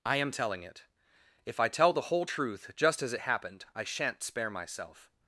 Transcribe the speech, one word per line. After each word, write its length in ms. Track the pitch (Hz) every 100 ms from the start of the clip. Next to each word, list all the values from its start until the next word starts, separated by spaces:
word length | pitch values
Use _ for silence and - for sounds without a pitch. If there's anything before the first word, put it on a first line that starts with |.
"I 120 | 117 139
am 140 | 143
telling 320 | - 117 92
it. 220 | 87 - - _ _ _ _ _
If 140 | - -
I 80 | 113
tell 260 | - 170
the 80 | 151
whole 240 | - 175
truth 480 | 175 - 127 98 -
just 280 | - 156 156
as 100 | 131
it 80 | 117
happened 440 | - 117 90 95 -
I 80 | 113
shan't 400 | 107 - 139 -
spare 280 | - 120 110
myself. 600 | 98 87 - 82 - - _